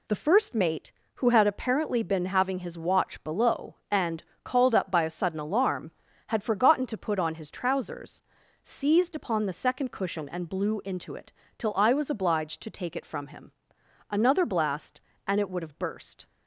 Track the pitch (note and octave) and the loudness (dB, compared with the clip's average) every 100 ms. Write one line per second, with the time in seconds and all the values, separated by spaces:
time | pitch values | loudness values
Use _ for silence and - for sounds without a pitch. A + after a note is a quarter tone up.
0 | _ G3+ D4 G4 - A3+ F3 D#3+ - _ | _ -2 6 4 4 0 0 0 -8 _
1 | _ - B3 A3 G#3 G3+ - C4+ D#4 B3 | _ 0 4 6 4 2 0 0 0 -2
2 | F3+ G3 F3+ F#3+ F#3+ F#3 F3 E3 E3 F#3+ | 0 0 2 2 2 -2 -6 -6 0 2
3 | - - - E3+ A#3+ - - - _ G3+ | 0 -6 -6 0 0 0 -6 -16 _ 0
4 | F3 E3 _ _ - B3 B3+ G#3+ - F3 | 0 -4 _ _ -2 4 4 4 2 0
5 | D#3+ - F3+ D#3+ D3+ G#3 A#3 C#3 D#3+ _ | 0 -2 -4 -2 -2 0 0 -2 -8 _
6 | _ _ - G#3+ - G3+ B3+ D#4+ B3+ G#3+ | _ _ -4 -4 -2 4 4 4 0 -6
7 | - G3 E3 D#3+ D3+ - B3 C#4 E3 B1 | -4 0 -2 -4 -10 -4 -2 -2 -4 -8
8 | - - _ _ _ _ - - C#4 E4 | -10 -12 _ _ _ _ -14 -4 2 4
9 | F4 - - G#3+ G#3 - B3+ - C4 - | 2 -4 -4 -2 -2 0 -2 -2 -6 -4
10 | F#3 - C#3+ F3+ E3+ F#3+ G3+ A3 G3+ F#3 | -4 -4 -6 -6 -4 -2 -2 -2 -4 -8
11 | - C3+ - _ _ _ - F#3 G#3+ C#4 | -6 -10 -12 _ _ _ -2 2 2 2
12 | D4 A3+ F#3 D#3+ D#3 - G#3+ - F3 - | 0 0 2 2 -2 -8 -10 -6 -6 -6
13 | - D3+ C#3+ C#3+ - _ _ _ _ _ | -8 -8 -8 -14 -18 _ _ _ _ _
14 | _ G#3 A#3 D4 C4+ F3+ D3+ D3 - - | _ 2 4 4 2 2 0 -2 -6 -10
15 | _ _ - G3+ F#3+ F3+ D#3+ - E3 B2+ | _ _ -2 0 0 -4 -6 -4 -6 -6
16 | - - - _ | -12 -14 -18 _